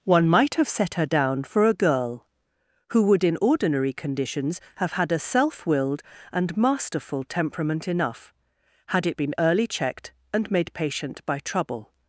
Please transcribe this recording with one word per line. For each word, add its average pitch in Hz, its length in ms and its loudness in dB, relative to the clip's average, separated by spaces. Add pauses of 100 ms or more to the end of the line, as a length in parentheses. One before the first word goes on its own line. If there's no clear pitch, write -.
One 170 220 6
might 196 280 4
have 320 140 2
set - 260 -2
her 165 100 0
down 139 380 0
for 208 220 2
a 220 100 4
girl 127 500 0 (640)
who 226 140 4
would 196 200 4
in 170 160 2
ordinary 156 540 2
conditions 139 640 -4 (180)
have 180 160 -4
had 175 180 -2
a 165 80 0
self - 480 -2
willed 139 340 0 (300)
and' 180 260 -2
masterful' 214 720 -2
temperament 156 580 -4
enough, 175 460 -4 (540)
had - 180 0
it 175 120 -2
been 147 200 -2
early 175 300 2
checked - 460 -6 (200)
and 214 160 -2
made 175 260 0
patient 143 520 -6
by 139 140 -2
trouble. 131 520 -6 (160)